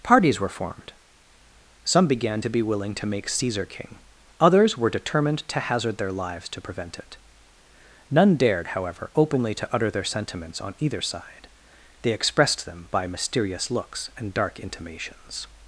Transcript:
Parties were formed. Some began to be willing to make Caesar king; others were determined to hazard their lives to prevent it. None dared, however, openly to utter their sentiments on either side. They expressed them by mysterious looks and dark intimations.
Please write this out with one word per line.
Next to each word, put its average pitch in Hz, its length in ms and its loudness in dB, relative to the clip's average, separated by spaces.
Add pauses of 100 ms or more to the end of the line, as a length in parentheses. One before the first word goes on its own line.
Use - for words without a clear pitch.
Parties 175 360 6
were 95 100 -2
formed. - 440 -10 (880)
Some 190 240 4
began 110 340 0
to 113 100 -4
be 117 140 0
willing 104 320 -2
to 107 120 -6
make 104 200 -4
Caesar 104 380 -2
king; - 340 -14 (400)
others 190 380 8
were 117 120 4
determined 147 600 0
to - 100 -2
hazard 120 380 -2
their 95 160 -4
lives 90 360 -6
to - 120 -12
prevent 90 360 -10
it. - 200 -18 (920)
None 170 280 6
dared, 101 320 2
however, 90 480 -6
openly 135 380 2
to - 180 -6
utter 110 180 0
their 95 140 -4
sentiments 87 560 -8
on 98 180 -10
either 135 220 -2
side. - 480 -10 (540)
They 117 100 2
expressed - 520 2
them 87 260 -14
by 92 160 0
mysterious 90 640 -4
looks - 460 -6
and 101 160 -8
dark 104 240 -2
intimations. - 920 -12 (180)